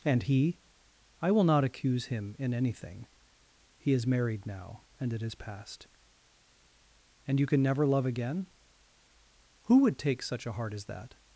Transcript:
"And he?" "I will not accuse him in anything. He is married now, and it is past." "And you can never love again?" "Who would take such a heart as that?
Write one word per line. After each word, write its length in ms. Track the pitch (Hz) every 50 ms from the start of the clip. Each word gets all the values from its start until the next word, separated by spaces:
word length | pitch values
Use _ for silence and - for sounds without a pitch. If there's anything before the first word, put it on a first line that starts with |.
| -
"And 200 | 151 127 120
he?" 380 | - 135 135 131 139 170 175 _ _ _ _ _ _ _ _ _ _ _ _ _
"I 100 | 160 180
will 140 | 208 220 190
not 200 | 165 156 147 135
accuse 420 | 127 - - - 131 123 123 -
him 280 | - 123 110 101 101 104 -
in 140 | 135 123 123
anything. 520 | 120 127 123 110 - - 78 90 - 123 _ _ _ _ _ _ _ _ _ _ _ _ _ _
He 160 | _ - 143
is 140 | 135 123 113
married 400 | 127 127 123 123 117 110 104 98
now, 360 | 101 98 95 90 87 - - - _ - _
and 120 | 135 120
it 100 | 113 110
is 120 | 113 113 -
past." 520 | _ - 113 101 95 - - - - - _ _ _ _ _ _ _ _ _ _ _ _ _ _ _ _ _ _ _ _ _ _ _ _ _ _ _ _
"And 120 | 135 135 139
you 80 | 143
can 140 | 135 151 139
never 240 | 135 135 135 139 151
love 220 | 139 139 139 127
again?" 400 | 131 120 120 117 120 151 190 190 - _ _ _ _ _ _ _ _ _ _ _ _ _ _ _ _ _ _ _ _ _ _ _
"Who 140 | - 233 269
would 200 | 277 226 139 -
take 240 | - 147 127 -
such 240 | - - 127 120 -
a 60 | 120
heart 200 | 104 - - 104
as 120 | 107 104 98
that? 320 | - 101 92 92 - - - _ _ _